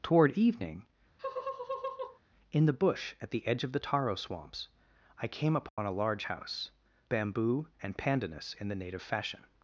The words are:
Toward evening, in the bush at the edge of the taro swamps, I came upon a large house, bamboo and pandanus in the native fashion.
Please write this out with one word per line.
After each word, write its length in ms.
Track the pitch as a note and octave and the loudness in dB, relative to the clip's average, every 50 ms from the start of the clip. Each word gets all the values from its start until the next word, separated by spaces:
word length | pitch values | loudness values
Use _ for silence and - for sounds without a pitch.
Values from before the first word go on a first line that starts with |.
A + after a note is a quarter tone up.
| - | 2
Toward 320 | - E3+ E3+ D#3 C#3 - | 6 8 8 8 8 8
evening, 520 | F#3+ A3+ A#3+ A#3 - F#2 E2 D#2 F2+ - _ _ _ _ _ _ _ - C5+ C5+ B4+ - C5+ C5 C5 B4 B4+ C5 C5 C5 C5 - C5 B4+ - - _ _ _ _ _ _ _ - | 6 4 4 4 2 -6 -6 -6 -10 -14 _ _ _ _ _ _ _ -10 -6 -6 -6 -6 -6 -8 -8 -8 -8 -6 -6 -6 -8 -6 -8 -10 -12 -12 _ _ _ _ _ _ _ 2
in 140 | D3+ D#3 | 4 4
the 120 | D#3 C3+ - | 4 4 4
bush 360 | F#3+ F3+ - - - - - _ | 2 2 2 0 -6 -10 -10 _
at 100 | - - | -8 -4
the 140 | - A2+ - | -4 -2 0
edge 200 | A2+ B2 B2+ - | 0 0 0 0
of 80 | B2+ C3 | -4 -4
the 80 | C#3+ | -4
taro 340 | - - - C#3+ C3+ A#2 F#2+ | -2 0 0 2 2 0 0
swamps, 540 | - - - F#2 E2 C#2+ B1+ - - - - _ _ _ _ _ _ _ - - - | -2 -4 -8 -8 -10 -8 -12 -12 -12 -14 -14 _ _ _ _ _ _ _ -20 -8 -8
I 80 | - | -6
came 300 | A2+ - - D3+ D#3 D#3 | -6 -4 0 2 2 2
upon 280 | C#3+ - - _ - G#2 | 2 0 -4 _ -4 -4
a 60 | G2+ | -2
large 340 | F#2 G2 G#2 A2 G#2+ G2+ | 0 2 2 2 0 0
house, 480 | - - F2 - - - - - - - _ _ _ _ _ _ _ _ | -2 -6 -6 -6 -6 -10 -8 -8 -8 -12 _ _ _ _ _ _ _ _
bamboo 600 | A#2+ A2 G#2+ G#2 G2 A#2 A2+ A#2 A#2+ C#3+ D#3 - _ _ | 0 2 2 0 0 2 2 2 2 0 -2 -6 _ _
and 160 | - G2+ F#2+ | -8 -8 -6
pandanus 580 | - - C#3 C3+ C3 A2 E2 D#2 D2 - - - - | -2 0 2 2 2 0 -2 -6 -8 -10 -12 -10 -6
in 80 | G#2 | -6
the 80 | G2+ G2+ | -4 -4
native 280 | F#2+ F#2 F2+ F#2 F2+ | -4 -6 -6 -8 -8
fashion. 420 | - - A2+ G#2 G2+ - - F#2+ - _ _ _ | -4 -2 -2 -2 -2 -4 -10 -12 -18 _ _ _